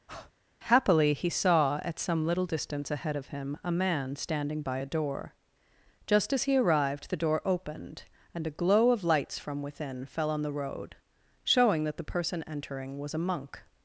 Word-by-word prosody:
Happily 180 - +6
he 160 +5 -1
saw 160 -5 +3
at 170 -1 -5
some 165 -3 0
little 175 +2 +1
distance 150 -3 -4
ahead 150 0 -3
of 140 -1 -6
him 140 +1 -6
a 175 - -1
man 170 -7 0
standing 150 0 -3
by 130 -2 -3
a 135 +1 -4
door. 145 -1 -3 0.7
Just 210 +5 +3
as 270 - +2
he 275 -1 +3
arrived 145 - +2
the 185 - -2
door 155 -1 +1
opened, 180 -5 -4 0.3
and 165 -2 -5
a - - -2
glow 200 +10 +4
of 240 -5 +2
lights 160 -5 +1
from 145 -1 -6
within 140 -3 -7
fell 155 +2 -2
on 150 -1 -1
the 150 -1 -3
road, 140 -1 -6 0.5
showing 225 -12 +5
that 150 0 -3
the 170 - -7
person 175 0 -3
entering 140 -3 -7
was 145 +2 -6
a - - -1
monk. 165 -5 -4
155 Hz, 180 wpm, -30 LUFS, 145-175 Hz, 0.7 s, Happily